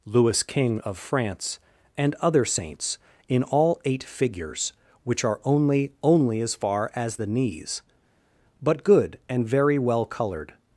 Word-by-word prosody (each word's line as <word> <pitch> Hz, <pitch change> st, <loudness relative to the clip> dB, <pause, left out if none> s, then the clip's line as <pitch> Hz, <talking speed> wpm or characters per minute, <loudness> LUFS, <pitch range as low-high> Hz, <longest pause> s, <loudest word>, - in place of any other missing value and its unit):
Louis 115 Hz, 0 st, +4 dB
King 120 Hz, -6 st, -1 dB
of 105 Hz, -4 st, -8 dB
France, -, -, -3 dB, 0.4 s
and 145 Hz, +1 st, +1 dB
other 170 Hz, -3 st, +4 dB
Saints, -, -, -2 dB, 0.3 s
in 125 Hz, 0 st, +2 dB
all 155 Hz, +5 st, +2 dB
eight 130 Hz, -1 st, -1 dB
figures, 90 Hz, -, -3 dB, 0.3 s
which 120 Hz, +1 st, -1 dB
are 105 Hz, -2 st, 0 dB
only 140 Hz, 0 st, +2 dB
only 140 Hz, -8 st, +4 dB
as 115 Hz, 0 st, -1 dB
far 105 Hz, +1 st, -2 dB
as 115 Hz, -2 st, -4 dB
the 110 Hz, -1 st, -6 dB
knees, 110 Hz, -5 st, -3 dB, 0.8 s
but 155 Hz, 0 st, +1 dB
good 205 Hz, 0 st, +5 dB
and 125 Hz, -3 st, -1 dB
very 140 Hz, +3 st, +3 dB
well 115 Hz, -2 st, +1 dB
coloured. -, -, -6 dB
125 Hz, 145 wpm, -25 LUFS, 110-145 Hz, 0.8 s, good